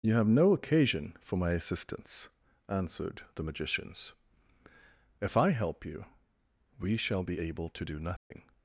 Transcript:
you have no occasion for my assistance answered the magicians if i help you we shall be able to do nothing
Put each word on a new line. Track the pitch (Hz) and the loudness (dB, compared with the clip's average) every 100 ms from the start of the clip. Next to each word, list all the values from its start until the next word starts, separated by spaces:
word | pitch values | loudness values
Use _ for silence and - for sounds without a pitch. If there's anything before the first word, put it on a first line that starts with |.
you | 110 | 4
have | 113 107 | 4 6
no | 120 185 | 8 6
occasion | 175 - 160 135 80 80 - | 4 4 4 4 2 -4 -14
for | - 92 | -4 0
my | 87 | 2
assistance | 87 - 82 - - - - - _ _ _ - | 2 0 -4 -4 -8 -6 -6 -6 _ _ _ -4
answered | 98 90 - 82 - - | -2 -2 -4 -6 -8 -14
the | - | -6
magicians | 78 73 78 - - - - - _ _ _ _ - - - _ _ _ | -6 -4 -4 -4 -6 -10 -12 -12 _ _ _ _ -20 -20 -20 _ _ _
if | 101 113 | 0 2
i | 175 | 2
help | 131 87 - | 2 -2 -4
you | - 80 - _ _ _ _ _ _ - | -10 -12 -14 _ _ _ _ _ _ -8
we | 92 110 | -2 -2
shall | - 98 | 0 -2
be | 87 87 | -2 -4
able | 82 78 82 | -4 -6 -8
to | - | -8
do | 78 76 | -8 -6
nothing | 82 90 _ - _ _ | -6 -8 _ -20 _ _